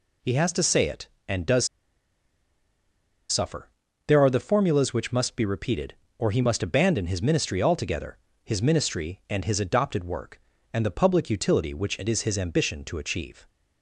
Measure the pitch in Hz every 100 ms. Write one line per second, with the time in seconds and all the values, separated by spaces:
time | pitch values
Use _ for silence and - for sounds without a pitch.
0 | _ _ 131 123 175 175 165 151 82 -
1 | - _ - 95 82 127 - _ _ _
2 | _ _ _ _ _ _ _ _ _ _
3 | _ _ - - 92 - - _ _ _
4 | - 147 139 123 - 208 190 143 131 117
5 | - 123 123 - 101 98 - 90 67 -
6 | _ _ 113 110 127 107 90 131 190 135
7 | 87 92 117 160 - 92 127 175 95 78
8 | - - _ _ - 104 123 160 - 90
9 | 80 92 - 101 90 101 82 123 135 -
10 | 87 82 - - _ _ _ 113 107 -
11 | 190 180 - 107 - 135 78 71 98 -
12 | 98 110 113 98 90 117 - 73 71 80
13 | 71 - 64 - - _ _ _